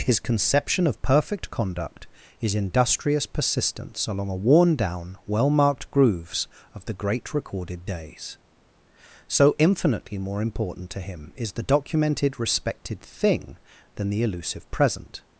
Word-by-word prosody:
His 125 Hz, -4 st, +3 dB
conception 145 Hz, -, +2 dB
of 140 Hz, -, -2 dB
perfect 150 Hz, +9 st, +1 dB
conduct 90 Hz, -7 st, -5 dB, 0.3 s
is 110 Hz, -2 st, -1 dB
industrious 125 Hz, +6 st, +2 dB
persistence -, -, -1 dB
along 100 Hz, -1 st, -4 dB
a 95 Hz, -, -4 dB
worn 155 Hz, -, +6 dB
down, 90 Hz, -, -4 dB
well 110 Hz, +7 st, +2 dB
marked 145 Hz, -1 st, +2 dB
grooves 105 Hz, -12 st, +2 dB, 0.3 s
of 105 Hz, -, -14 dB
the 110 Hz, -, -5 dB
great 105 Hz, +7 st, -4 dB
recorded 90 Hz, -10 st, -5 dB
days. 80 Hz, -5 st, -9 dB, 0.9 s
So 140 Hz, +1 st, +5 dB
infinitely 155 Hz, -, +2 dB
more 100 Hz, +2 st, -4 dB
important 105 Hz, -5 st, -5 dB
to 100 Hz, -, -7 dB
him 90 Hz, -5 st, -11 dB
is 115 Hz, -6 st, -5 dB
the 115 Hz, -, -5 dB
documented, 145 Hz, 0 st, +1 dB
respected 115 Hz, -1 st, -2 dB
thing -, -, -1 dB, 0.4 s
than 100 Hz, -1 st, -3 dB
the 105 Hz, +3 st, -1 dB
elusive 90 Hz, -8 st, -4 dB
present. -, -, -1 dB
110 Hz, 135 wpm, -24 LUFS, 95-140 Hz, 0.9 s, worn